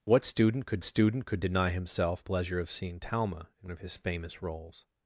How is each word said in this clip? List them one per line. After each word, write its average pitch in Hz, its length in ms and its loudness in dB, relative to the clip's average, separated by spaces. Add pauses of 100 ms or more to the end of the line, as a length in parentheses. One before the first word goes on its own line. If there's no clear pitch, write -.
What 120 220 6
student 113 400 4
could 98 180 -4
student 110 420 2
could 95 160 -2
deny 92 300 2
himself 90 520 -2
pleasure 90 360 -2
of 85 140 -4
seeing 87 300 -8
Talma 92 480 -4 (160)
in 90 80 -12
of 87 100 -10
his - 180 -12
famous 85 420 -6
roles? 82 460 -10 (200)